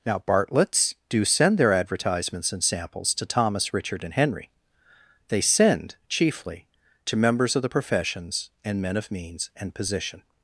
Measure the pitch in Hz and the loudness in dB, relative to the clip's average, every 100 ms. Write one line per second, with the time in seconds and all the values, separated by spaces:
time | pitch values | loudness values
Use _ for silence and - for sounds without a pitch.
0 | 120 98 - 98 - 135 190 - - - | -2 -4 2 2 4 2 2 2 0 -2
1 | _ 113 104 - 165 208 120 95 90 92 | _ 0 2 4 4 6 4 4 0 -4
2 | 104 87 - 90 - 95 - 90 85 92 | -2 -2 -4 -6 -6 -2 -2 -2 -8 -6
3 | 90 - 110 - 110 101 - 101 - 92 | -4 -4 -2 0 0 0 -2 -2 -4 -8
4 | 85 127 147 98 - _ _ _ _ _ | -4 0 0 0 -12 _ _ _ _ _
5 | _ _ _ 104 - - 214 110 92 - | _ _ _ 0 2 4 4 4 -4 -16
6 | _ - 160 - - 82 _ _ _ _ | _ 0 0 0 -12 -12 _ _ _ _
7 | - 110 117 120 123 135 127 151 - 98 | -4 2 2 4 2 0 0 -2 0 -2
8 | 87 95 87 - - _ 110 101 95 101 | -2 -8 -8 -10 -10 _ -6 -4 -2 -4
9 | - 95 85 85 - - 95 - 95 98 | -4 -10 -10 -12 -14 -10 -12 -8 -6 -6
10 | - 92 _ _ | -6 -14 _ _